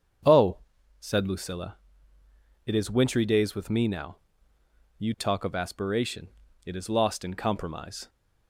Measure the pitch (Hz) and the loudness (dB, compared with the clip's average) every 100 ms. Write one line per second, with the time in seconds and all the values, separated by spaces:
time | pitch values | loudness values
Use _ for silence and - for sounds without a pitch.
0 | _ _ - 151 98 - - _ _ _ | _ _ 8 8 6 0 -18 _ _ _
1 | - 104 98 92 - 90 92 - _ _ | -2 -2 0 -4 -6 -8 -10 -14 _ _
2 | _ _ _ _ _ _ - 107 101 110 | _ _ _ _ _ _ -2 0 2 2
3 | 127 123 110 107 107 101 - 110 117 90 | 2 2 4 4 2 -4 -4 0 0 -2
4 | 73 - _ _ _ _ _ _ _ _ | -8 -16 _ _ _ _ _ _ _ _
5 | 110 117 - 101 95 90 87 - 98 107 | -6 -2 -2 -2 -2 -6 -8 -6 -4 -2
6 | 123 - 80 - - _ - 92 87 110 | -4 -8 -16 -20 -20 _ -12 -10 -2 0
7 | 110 - 90 90 110 101 87 76 - - | 0 -2 -8 -4 -4 -4 -6 -10 -12 -16
8 | - _ _ _ | -18 _ _ _